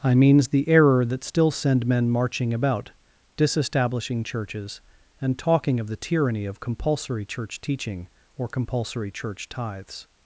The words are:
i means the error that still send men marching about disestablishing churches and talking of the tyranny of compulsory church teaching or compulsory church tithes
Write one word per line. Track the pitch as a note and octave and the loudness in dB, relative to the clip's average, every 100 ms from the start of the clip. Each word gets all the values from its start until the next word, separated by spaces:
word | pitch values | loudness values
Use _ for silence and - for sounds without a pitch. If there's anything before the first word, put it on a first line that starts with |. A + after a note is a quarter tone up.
i | C3+ | 4
means | B2 C3+ C#3+ C3 | 6 8 6 6
the | C#3 D3+ | 0 4
error | D#3+ D3 B2+ | 6 8 6
that | A#2+ C3 | 2 -4
still | - E3+ D#3+ | -2 2 2
send | - C#3+ B2+ | 2 2 2
men | A#2 B2 A#2+ | 2 2 2
marching | A#2+ B2 - A#2+ | 0 0 -2 -2
about | A#2 C3+ A2 - _ _ _ _ - | 0 -2 -2 -6 _ _ _ _ -2
disestablishing | D3+ D#3+ C3+ C#3 B2 B2 - A#2+ | 0 0 0 0 0 -2 -4 -4
churches | A2 A#2+ G#2 G#2+ G2+ - _ _ _ _ | -4 -6 -6 -8 -10 -14 _ _ _ _
and | C3 B2+ | -4 -2
talking | E3 E3 - B2 | 2 2 2 -2
of | G#2+ | -2
the | |
tyranny | A2 - E3 C3+ A2 | -8 -4 0 0 -2
of | G2+ G2 | -6 -6
compulsory | - A#2 D#3 D3 - A#2 | -8 -4 -2 -4 -4 -6
church | G2+ - A2 - | -6 -10 -10 -10
teaching | - C#3 - F#2 F2+ _ _ - | -6 -6 -6 -8 -10 _ _ -10
or | B2 | -6
compulsory | C3 A#2+ B2 A2+ B2 G2+ | -4 -2 -4 -4 -6 -8
church | - A2+ G2 - | -8 -10 -10 -12
tithes | - A2+ G2 F#2+ - - _ | -8 -8 -10 -14 -18 -18 _